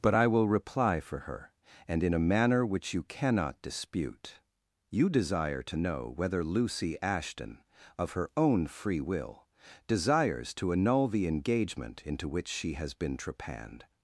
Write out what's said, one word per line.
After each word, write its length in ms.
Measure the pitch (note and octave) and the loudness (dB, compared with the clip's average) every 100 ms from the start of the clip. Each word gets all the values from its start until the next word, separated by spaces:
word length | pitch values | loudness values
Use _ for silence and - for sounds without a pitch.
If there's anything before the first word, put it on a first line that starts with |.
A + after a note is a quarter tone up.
But 140 | A2 | 6
I 120 | G#2+ A#2 | 6 6
will 200 | A2+ A2 | 6 4
reply 520 | G#2 - C3+ A#2 E2 | 2 0 0 2 2
for 200 | - C#2 | -2 -10
her, 340 | C#2 B1+ - _ _ - - | -8 -12 -14 _ _ -20 -4
and 160 | E2 | 0
in 100 | F2 | 2
a 60 | E2 | 4
manner 460 | E2 G#2 A#2+ B2 | 4 4 4 4
which 280 | A#2 F#2+ - | 2 -2 -2
you 100 | F#2 | -6
cannot 580 | - - C3+ G#2+ D2 - | -6 -2 2 2 0 -4
dispute. 760 | - - - F#2 C2+ - - - _ _ _ _ _ | -10 -10 -6 -4 -4 -8 -20 -20 _ _ _ _ _
You 200 | G#2 F#3+ | 2 4
desire 520 | C#3+ E2 F2+ D2+ C2+ | 2 2 0 0 -4
to 140 | - D#2+ | -4 -2
know 360 | F2 C#2+ A#1+ | -2 -2 -6
whether 280 | C2 F2+ F#2 | -4 -2 0
Lucy 560 | D#2+ G2+ A#2+ - F2 D2+ | 0 0 0 -2 -4 -4
Ashton, 640 | F#2+ F#2 - - A1 - _ - - - | -2 -4 -4 -10 -12 -14 _ -20 -16 -6
of 160 | F2+ | -4
her 160 | F#2 - | -2 -2
own 320 | - D#3 G#2+ D#2 | 2 4 4 2
free 340 | - G#2+ E2+ | -4 -2 -2
will, 460 | C#2 F2+ A1 - _ _ - - - | 0 -4 -4 -12 _ _ -20 -20 0
desires 680 | A2 F#2+ D#3 C3+ B1 - | 0 4 4 2 -2 -6
to 180 | - F#2 | -4 0
annul 360 | F2+ G2+ C3+ C3+ | 4 4 4 2
the 200 | G#2 E2+ | 2 0
engagement 760 | D#2 C#2 A#2 G2 - A1+ G#1+ D2 | 0 2 0 0 -4 -10 -10 -8
into 220 | D2 D2+ | -4 -2
which 200 | E2+ - | -4 -4
she 260 | - E2+ | -6 -4
has 200 | C#2+ D2+ | -4 -6
been 240 | - D#2 C2 | -4 -4 -4
trepanned. 640 | - - - A#1 A1 A1+ - _ | -6 -10 -10 -10 -12 -16 -20 _